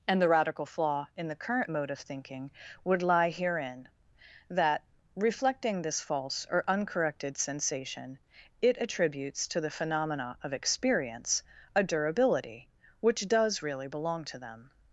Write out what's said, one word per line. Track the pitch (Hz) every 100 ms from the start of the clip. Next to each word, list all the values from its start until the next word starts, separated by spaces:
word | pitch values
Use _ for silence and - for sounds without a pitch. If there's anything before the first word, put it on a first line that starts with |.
| -
And | 190
the | 175
radical | 160 156 156
flaw | 147 - 156 143 143
in | - 165
the |
current | 151 - 247 233
mode | 156 143
of | 139
thinking | - 139 - 131 139 - - -
would | 180 185
lie | 175 175 170
herein: | 160 180 170 135 127 127 _ _ _ - - _
that, | 180 156 151 _ _ _ 190
reflecting | 226 214 262 262 233 190
this | 156 147
false | - 143 135 - -
or | 175 -
uncorrected | 196 202 180 160 - 139 135
sensation, | - 143 - 135 131 - 127 135 _ - - _
it | 240 240
attributes | 240 - 165 143 139 - -
to | 180
the | 151
phenomena | - 160 156 156 147 123 -
of | 147
experience | 135 - - 254 220 127 120 - - - - -
a | 202
durability | 196 160 151 165 254 151 117 113 - _ _ _
which | 220 233 196
does | 226 220 196
really | 151 135 135
belong | 151 160 165
to | 151 127
them. | 123 113 131 _ _